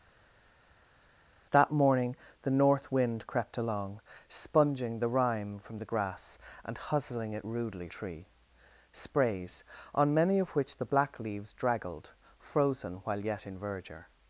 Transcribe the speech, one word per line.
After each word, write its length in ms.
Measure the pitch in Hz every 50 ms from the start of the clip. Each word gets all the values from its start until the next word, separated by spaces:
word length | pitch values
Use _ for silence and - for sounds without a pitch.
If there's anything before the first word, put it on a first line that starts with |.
| _ - _ _ - _ _ _ _ - _ - _ _ - _ - _ _ _ _ - _ - - - - - - _
That 200 | - 143 147 -
morning, 440 | 151 147 139 135 131 127 123 123 123 - - - - _
the 80 | - 139
north 420 | 135 135 139 139 139 135 - -
wind 320 | 135 131 127 117 117 110 -
crept 320 | - - 123 110 - -
along, 460 | 127 117 117 107 101 101 98 98 104 _ - - - -
sponging 720 | _ - - - - - 156 147 147 139 127 127 113 117 113
the 100 | 120 117
rime 480 | 120 131 127 123 117 107 104 104 101
from 220 | 101 - - 117 107
the 80 | 107
grass, 500 | - 117 110 101 95 92 - - - - - - - - -
and 140 | - - 117
hustling 560 | - - - 151 147 - - 127 117 113 107
it 100 | 107 104
rudely 460 | - 110 113 120 117 113 98 92 87
tree, 400 | 85 - - 110 95 82 78 90 _ _ _ _ _ _ _ - - - - - _
sprays, 720 | - - - - - 147 131 117 101 92 90 90 - - - - - - - - -
on 200 | 143 143 147 147
many 260 | 156 165 185 196 196
of 160 | 185 - -
which 200 | 147 131 - -
the 100 | _ 123
black 320 | - 139 139 143 139 -
leaves 360 | - 113 110 101 101 101 - -
draggled, 580 | - 131 123 120 107 - 90 82 76 - - - _ _ - -
frozen 580 | _ - - - 151 143 139 131 - - 92 90 92 -
while 160 | 110 104 104
yet 240 | 101 107 104 98 -
in 120 | 101 95
verdure. 500 | 90 101 101 98 92 85 - 80 80 85 - _ _ _